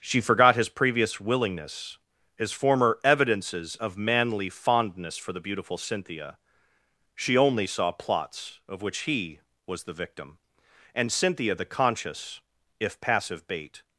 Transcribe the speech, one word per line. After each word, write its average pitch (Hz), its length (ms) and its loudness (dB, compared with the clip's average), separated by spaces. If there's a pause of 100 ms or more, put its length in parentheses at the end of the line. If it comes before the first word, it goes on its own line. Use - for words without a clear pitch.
She - 160 2
forgot 120 360 6
his 113 120 2
previous 120 540 0
willingness, 98 760 -4 (360)
his 110 160 -4
former 131 520 4
evidences 110 720 2
of 101 240 -6
manly 110 500 0
fondness 92 680 -2
for - 160 -10
the 87 80 -8
beautiful 95 340 -6
Cynthia; 82 640 -10 (760)
she - 220 0
only 127 300 4
saw 87 260 0
plots - 760 -4
of 95 140 -12
which 98 200 -6
he 92 400 -6 (260)
was 90 180 -8
the 87 80 -10
victim, 78 460 -12 (560)
and 120 180 0
Cynthia 143 420 0
the 90 120 -4
conscious - 760 -2 (400)
if - 220 -2
passive 101 440 -2
bait. 80 360 -10 (160)